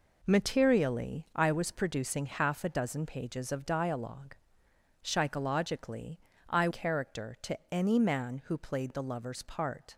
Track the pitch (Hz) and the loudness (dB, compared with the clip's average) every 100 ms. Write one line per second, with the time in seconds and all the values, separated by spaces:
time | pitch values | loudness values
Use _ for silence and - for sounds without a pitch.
0 | _ _ - 196 - 269 269 233 135 120 | _ _ 2 4 4 4 6 6 4 0
1 | 123 147 - - 160 156 175 - 185 147 | -4 -6 -6 2 4 4 0 0 0 0
2 | 127 143 139 - 147 147 180 147 123 143 | -2 -2 -4 0 0 0 -2 -2 -2 -2
3 | 160 135 123 127 127 139 139 165 175 139 | -4 -6 -6 -6 -4 -4 -2 0 0 -2
4 | 117 131 139 - _ _ _ _ _ _ | -4 -10 -16 -20 _ _ _ _ _ _
5 | - 180 147 147 135 147 170 151 - 113 | -2 0 0 0 0 0 0 -4 -6 -10
6 | 117 160 - _ - 170 170 - 170 156 | -10 -14 -18 _ -2 2 2 0 0 0
7 | 131 - 110 - - - _ 175 190 233 | -2 -8 -8 -10 -6 -6 _ 0 4 6
8 | 214 135 123 131 - 160 - 139 131 139 | 4 2 -2 -6 -4 -6 -2 -4 -2 -4
9 | 131 120 120 127 - - 151 - - | -4 -4 -6 -8 -10 -4 -4 -4 -12